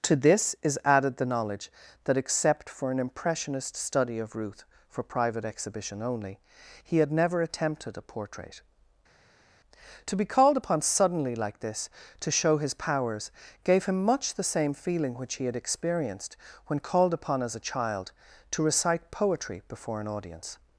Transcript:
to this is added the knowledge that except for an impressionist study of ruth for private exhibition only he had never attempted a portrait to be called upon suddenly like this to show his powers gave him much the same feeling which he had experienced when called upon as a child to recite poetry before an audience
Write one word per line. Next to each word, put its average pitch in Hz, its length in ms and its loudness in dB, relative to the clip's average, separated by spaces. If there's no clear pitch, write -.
to 165 120 4
this 151 480 6
is 143 200 0
added 139 340 4
the 127 100 0
knowledge 110 440 -4
that 131 120 2
except - 520 0
for - 200 -6
an 131 100 0
impressionist 135 760 -4
study 123 420 -2
of 110 180 -6
ruth 107 300 -8
for - 140 -6
private 113 420 -2
exhibition 104 560 -8
only 110 380 -6
he - 140 0
had 151 140 4
never 170 300 2
attempted 156 560 -4
a 95 40 -10
portrait - 600 -12
to - 80 -4
be 196 100 2
called 269 320 6
upon 165 240 0
suddenly 165 540 2
like 107 240 -4
this - 300 -6
to 156 100 -2
show 156 260 4
his 147 160 -2
powers 123 580 -2
gave 185 220 4
him 190 180 0
much 240 320 2
the 196 80 -4
same 151 300 0
feeling 156 420 -2
which 123 200 -8
he 135 100 -4
had 123 120 -2
experienced 139 800 -4
when 147 120 -2
called 180 340 4
upon 139 300 -2
as 113 120 -4
a 110 100 -10
child 107 480 -4
to - 120 0
recite 165 480 0
poetry 156 560 -2
before 110 340 -6
an 107 60 -6
audience 98 500 -8